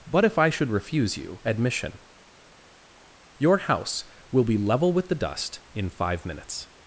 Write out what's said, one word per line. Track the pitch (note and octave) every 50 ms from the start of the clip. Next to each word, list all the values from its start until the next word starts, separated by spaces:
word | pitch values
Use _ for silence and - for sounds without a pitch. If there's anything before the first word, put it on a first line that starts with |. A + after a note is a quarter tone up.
| -
"But | - - F3+ A3
if | G#3+ -
I | E3+ D#3 D#3+
should | D3+ - D3 A#2+
refuse | G#2+ G2 - - D#3 D3+ A#2+ F#2+ -
you | - C2+ E2+ F2+ - -
admission?" | A2+ A2 G#2+ A#2 B2+ - - - - - - - - - - - - - - - - - - - - - - - - - - - - - - - - -
"Your | - C3+ E3 F#3+ F#3+
house | - - C3 D#2+ - - - - - - - - - -
will | - C3 A#2+
be | A2 A2
level | G#2 G2+ G2+ A2+ C3 E3+ F3+ E3+
with | F3+ F3+ -
the | F3+
dust | C#3 - D2+ C#2 - - - - - - - -
in | A2 G2 F2+
five | - - G2 F2 F2 E2+ -
minutes." | F2+ D2+ C#2+ - - - - - - - - -